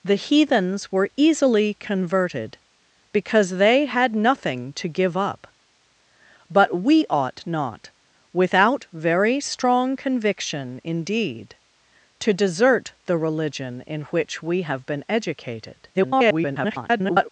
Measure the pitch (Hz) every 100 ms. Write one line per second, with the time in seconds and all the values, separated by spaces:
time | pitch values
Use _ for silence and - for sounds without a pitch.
0 | 180 202 - 285 294 233 180 196 - 190
1 | 196 - 302 302 269 214 208 208 - 190
2 | 175 190 180 135 110 - _ _ _ _
3 | _ 208 - 220 185 185 202 254 285 240
4 | 254 220 220 269 170 127 123 - 175 151
5 | 185 175 196 - - _ _ _ _ _
6 | _ _ _ _ _ 170 196 175 214 320
7 | - 151 127 - - 165 131 104 - _
8 | _ _ _ 175 185 190 208 277 - 165
9 | 165 170 214 269 - - 247 247 254 269
10 | 277 254 214 - - 151 127 127 165 165
11 | 160 220 190 113 104 - _ _ _ _
12 | _ _ - 190 202 165 254 226 - _
13 | - 170 160 156 156 - 131 123 - 156
14 | 143 170 - - 165 180 160 135 131 143
15 | - 220 185 147 - 113 - - - -
16 | 190 269 233 160 160 139 196 135 113 233
17 | 185 180 -